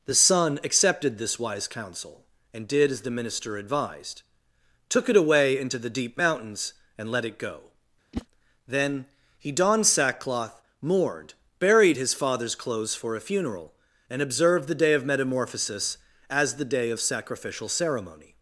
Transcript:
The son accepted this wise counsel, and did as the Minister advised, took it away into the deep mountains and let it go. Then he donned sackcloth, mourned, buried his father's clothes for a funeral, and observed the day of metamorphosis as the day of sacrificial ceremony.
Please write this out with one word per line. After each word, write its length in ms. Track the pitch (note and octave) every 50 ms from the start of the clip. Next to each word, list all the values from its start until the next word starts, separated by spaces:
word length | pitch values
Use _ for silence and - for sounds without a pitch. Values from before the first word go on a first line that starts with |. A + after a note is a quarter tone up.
| _
The 100 | - B2+
son 440 | - - - F#3+ F3+ E3+ D#3 C#3+ C#3+ -
accepted 560 | C#3+ - - - F#3+ F3 - D3 C3+ A2+ G2+
this 180 | A2+ G#2 -
wise 300 | - A#2 A2 G#2 G2+ -
counsel, 560 | - - A#2+ G#2+ F#2 E2+ - - D#2+ D2 - _ _ _ _ _ _ -
and 120 | A2+ A2
did 240 | G2+ C#3+ C#3+ D3 C#3
as 100 | C3 A2+
the 100 | G#2+ B2+
Minister 440 | A#2+ A#2+ A#2 A2+ - - - A#2 G#2
advised, 680 | G2+ G2 G2+ C#3 D3 B2+ F#2+ D#2 D2 C#2+ - - - _ _ _ _ _ _ _ _ _ _ _ _ _ _
took 200 | - B3 - -
it 60 | A3+
away 440 | G3+ D#3+ D3+ D#3 D3 C#3 C3+ C3+ C3+
into 180 | C3+ B2+ C3
the 140 | B2 A#2 A#2+
deep 260 | G#2+ C3+ B2 A#2 -
mountains 560 | F3+ F3 E3+ D#3+ B2 A2+ G#2+ G#2 G2+ - - - _ _ _ _
and 140 | - G#2+ A2
let 140 | A#2+ A#2+ A2+
it 120 | A2+ G#2
go. 220 | - A#2+ G#2 E2 D2 - - _ _ _ _ _ _ _ _ - - - _ _ _ _ _ _ _ _
Then 400 | - B2 C#3 C#3+ C#3+ C#3+ C3+ C3 _ _ _ _ _ _ _
he 120 | - D3
donned 360 | C#3 E3+ F#3 G3+ G#3+ A3 G#3
sackcloth, 760 | - - D#3+ C#3+ C3 A#2+ - - C3 B2 A#2+ A2+ G#2+ - - _ _ _ _ C3+
mourned, 500 | D3+ F#3 F#3+ E3+ A#2+ F2 D#2+ D#2 - - _ _ _ _ _
buried 380 | F3 G3 A3 A3+ G#3 F3+ D3
his 180 | B2+ C3 A#2+ -
father's 420 | - D3 C3 B2+ A#2+ A#2+ A2+ -
clothes 380 | - - B2+ A#2 A2 A2 A2 -
for 220 | - - A#2 A2+
a 60 | A2
funeral, 500 | - - G3 G3 F3+ C3+ G2+ F2 D#2+ - _ _ _ _ _ _ _ _
and 100 | B2 C3
observed 480 | D3 C#3 A#2 A2+ E3+ E3+ F3 F3 C#3+ C#3+
the 60 | E3+
day 180 | C3+ D#3+ D3+
of 140 | D3+ C#3+ B2
metamorphosis 920 | C#3+ C#3 C3+ C3+ C3 B2+ B2+ A#2+ - - A2 - - G#2+ G2+ - - - - _ _ _ _ _ _
as 260 | C3+ C#3+ D3 B2+ A#2+
the 100 | C#3 D3
day 240 | A#2+ C3+ B2+ A#2+ A#2
of 100 | A#2 A2
sacrificial 680 | - - C3 A2+ - - B2+ - - G#2 - - A2 G#2
ceremony. 640 | - - F3 E3 C#3 A#2 F#2+ E2+ D#2 D#2 D2+ _ _ _